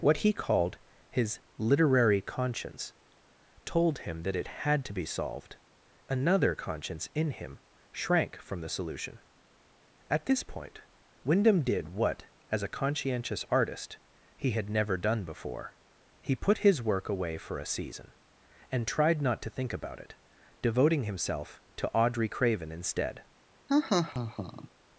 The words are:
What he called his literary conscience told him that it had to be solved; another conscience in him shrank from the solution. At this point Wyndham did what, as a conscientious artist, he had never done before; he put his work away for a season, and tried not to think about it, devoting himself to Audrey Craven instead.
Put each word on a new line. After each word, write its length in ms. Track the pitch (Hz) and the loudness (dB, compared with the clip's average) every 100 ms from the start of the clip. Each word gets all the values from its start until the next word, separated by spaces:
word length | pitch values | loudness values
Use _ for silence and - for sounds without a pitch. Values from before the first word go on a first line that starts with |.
What 160 | 139 156 | 4 4
he 160 | 214 | 2
called 460 | - - 104 87 - - - _ | 2 2 2 2 -2 -20 -20 _
his 300 | - 110 - _ - | -2 -2 -4 _ -4
literary 600 | 113 143 156 131 117 101 | 2 4 6 6 6 4
conscience 720 | - - 127 120 - - - _ _ _ _ _ _ - | 0 -4 -4 -4 -8 -10 -14 _ _ _ _ _ _ -16
told 340 | - 170 170 147 | -2 2 2 0
him 240 | - 82 | -6 -4
that 120 | 90 | -2
it 260 | 92 - - | -2 -4 -4
had 220 | 147 147 | 0 0
to 80 | 127 | 0
be 120 | 101 | -4
solved; 520 | 80 - 73 62 - - _ _ _ _ - | -4 -4 -4 -6 -12 -20 _ _ _ _ -4
another 460 | 131 147 190 120 | 0 2 4 2
conscience 520 | 78 - 78 - 80 - | 0 -6 -6 -6 -8 -6
in 160 | 151 160 | -2 -2
him 300 | - 71 67 _ _ _ | -4 -10 -12 _ _ _
shrank 500 | - - 175 120 - | -10 0 2 0 -6
from 200 | - 92 | -8 -6
the 80 | 80 | -6
solution. 500 | - 82 71 - - _ _ _ _ _ _ _ _ _ | -4 -6 -6 -10 -12 _ _ _ _ _ _ _ _ _
At 160 | 151 | -2
this 160 | - 262 | 2 0
point 400 | - - 71 - - _ _ _ 127 | 0 -10 -10 -14 -20 _ _ _ 2
Wyndham 380 | 180 208 190 | 6 6 6
did 260 | 127 95 80 | 4 0 -2
what, 380 | 95 101 - - _ _ | 0 0 0 -12 _ _
as 140 | 110 | -2
a 100 | 101 | -2
conscientious 680 | - 139 147 135 123 - 104 - | -2 -2 -2 -2 -2 -4 -6 0
artist, 480 | 131 101 - - - _ _ _ - | 2 2 -2 -12 -16 _ _ _ -4
he 140 | 135 | -2
had 180 | 110 104 | -2 0
never 260 | 107 104 92 | 0 2 0
done 300 | 104 113 87 | 0 0 -4
before; 500 | 78 73 60 - _ _ _ _ _ | -8 -8 -8 -10 _ _ _ _ _
he 240 | - 131 - | -2 0 2
put 140 | 214 | 6
his 220 | 202 151 | 4 4
work 280 | 113 98 - | 0 0 0
away 280 | 95 87 80 | -2 -2 -4
for 200 | - 80 | -6 -6
a 140 | 73 | -6
season, 420 | - 73 58 55 _ _ _ _ - - | -6 -6 -10 -16 _ _ _ _ -20 -4
and 160 | 127 117 | -2 -2
tried 340 | - 156 160 | 2 2 4
not 200 | 139 117 | 2 0
to 80 | - | -4
think 240 | - 127 | -4 -4
about 260 | 82 71 64 | -4 -8 -10
it, 160 | - - _ _ - _ | -14 -18 _ _ -20 _
devoting 420 | 120 117 147 160 | 0 4 4 4
himself 580 | 107 95 - 76 76 - _ - | -2 -4 -4 -4 -6 -14 _ -6
to 140 | - | -2
Audrey 400 | 113 117 120 113 | 2 2 2 -2
Craven 420 | - 120 107 80 | 2 2 2 -4
instead. 540 | 80 87 - 69 - - _ _ _ _ 285 - 185 165 123 113 - 90 - - _ _ | -6 -4 -2 -4 -6 -20 _ _ _ _ 0 4 0 2 -4 -6 -6 -10 -12 -18 _ _